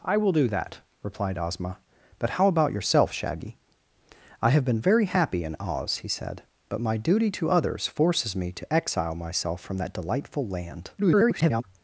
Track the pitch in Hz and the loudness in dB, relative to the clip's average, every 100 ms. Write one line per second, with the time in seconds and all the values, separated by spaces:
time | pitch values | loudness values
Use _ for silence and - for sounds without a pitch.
0 | - 214 208 160 123 101 - - _ _ | 0 2 4 4 4 2 -4 -12 _ _
1 | 101 - 98 95 85 - 90 92 _ _ | -10 -2 -2 0 -4 -4 -6 -6 _ _
2 | _ _ 117 - 196 165 151 104 - 156 | _ _ -4 2 2 4 0 0 2 2
3 | 101 - - 80 107 - _ _ _ _ | 2 0 -6 -6 -10 -16 _ _ _ _
4 | _ - - - 120 147 127 113 175 226 | _ -20 -20 -2 2 4 2 2 4 4
5 | 196 180 160 87 80 80 98 71 - - | 4 2 0 -2 -4 -6 -4 -4 -2 -6
6 | 107 - - - _ _ _ - 117 110 | -6 -6 -6 -10 _ _ _ -4 -2 0
7 | 110 208 226 - 156 156 - - - - | 0 2 0 -2 2 2 2 -4 -6 2
8 | 170 170 - 92 90 90 - 160 - - | 2 2 -2 -4 -4 -6 -2 -2 0 -2
9 | 82 82 82 82 85 87 - 95 78 - | -2 -4 -4 -4 -4 -6 -6 -4 -4 -6
10 | 82 123 147 151 113 90 85 80 - - | -4 -4 -4 -6 -4 -6 -6 -12 -14 0
11 | 196 202 240 - 165 117 - _ | 4 4 4 2 0 0 -4 _